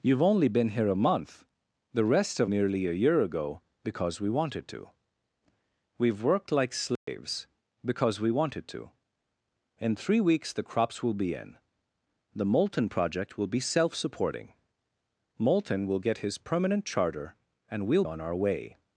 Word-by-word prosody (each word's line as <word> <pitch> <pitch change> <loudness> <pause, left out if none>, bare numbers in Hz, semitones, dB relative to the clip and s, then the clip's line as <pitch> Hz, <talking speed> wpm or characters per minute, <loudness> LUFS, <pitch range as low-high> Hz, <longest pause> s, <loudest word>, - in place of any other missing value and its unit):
"You've 130 +1 +4
only 185 -4 +6
been 120 -2 +2
here 110 0 0
a 95 - +2
month. 95 - 0 0.5
The 115 - +3
rest 195 - +3
of - - +3
nearly 100 -2 +1
a 85 +1 -2
year - - +5
ago 75 0 -3 0.2
because 85 0 -4
we 100 - -2
wanted 145 +5 -1
to. - - -13 1.1
We've 115 -2 +1
worked 195 +8 +2
like 135 -5 +2
slaves, - - -4 0.4
because 115 -4 0
we 115 +1 +2
wanted 140 -2 -1
to. - - -12 0.9
In 115 -1 0
three 195 - +2
weeks 165 -7 +3
the - - -4
crops 115 +1 -1
will 115 -2 +1
be 95 -4 -2
in. - - -14 0.8
The 100 - -2
Moulton 120 - +2
Project 90 +4 -2
will 100 - 0
be 120 +6 -1
self 165 +5 +2
supporting. - - -4 0.8
Moulton 110 - +1
will 95 0 0
get 110 +3 0
his 100 -1 -4
permanent 185 +5 0
charter, - - -2 0.3
and 105 -3 -4
we'll 195 - +4
on 80 - -5
our 85 +1 -4
way. 100 +2 -2
115 Hz, 160 wpm, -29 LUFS, 100-150 Hz, 1.1 s, only